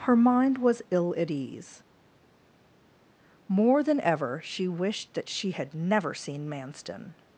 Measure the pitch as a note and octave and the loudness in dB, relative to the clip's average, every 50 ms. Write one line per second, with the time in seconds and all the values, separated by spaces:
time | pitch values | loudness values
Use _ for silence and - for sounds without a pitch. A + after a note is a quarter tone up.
0 | - - B3 A#3 A#3 B3 B3 B3 C4 C#4 C4 B3+ B3 A#3+ A#3 - - _ F#3 F3+ | 4 6 6 6 6 6 6 6 4 4 2 4 2 2 2 2 -2 _ 0 2
1 | F3 F3 - - E3+ D#3+ D#3 C#3 C3 A#2 A#2 A2 - - - - _ _ _ _ | 2 0 0 -2 -2 -2 -2 -6 -6 -8 -10 -14 -16 -18 -20 -20 _ _ _ _
2 | _ _ _ _ _ _ _ _ _ _ _ _ _ _ _ _ _ _ _ _ | _ _ _ _ _ _ _ _ _ _ _ _ _ _ _ _ _ _ _ _
3 | _ _ _ _ _ _ _ _ _ - F#3+ G3 G#3+ A#3+ C4 D4 C#4+ D4+ D4+ C#4 | _ _ _ _ _ _ _ _ _ -2 2 4 4 6 4 4 4 2 0 2
4 | - E3+ D#3+ D3 D3+ A#2+ B2+ D#3+ - - - - F#3 F#3 F3 E3 F3+ G3+ A3 - | 2 0 0 0 -2 -4 -4 -6 -8 -10 -6 -4 -4 -2 -2 -2 -2 -2 -4 -6
5 | - _ - - - - - - - F#3+ - - C3+ C#3 D3+ D#3 E3 F3+ G#3+ G#3+ | -10 _ -8 -8 -8 -6 -8 -6 -4 -4 -4 -4 -8 -8 -6 -4 0 2 2 2
6 | E3+ D3 - - - - C#3+ C#3+ D3 D3+ D3 C#3 C3 C3+ D3 - - - - - | 0 -2 -6 -6 -10 -10 -8 -8 -8 -8 -8 -8 -10 -12 -14 -14 -12 -12 -12 -12
7 | - - D#3+ - _ _ _ | -14 -16 -18 -20 _ _ _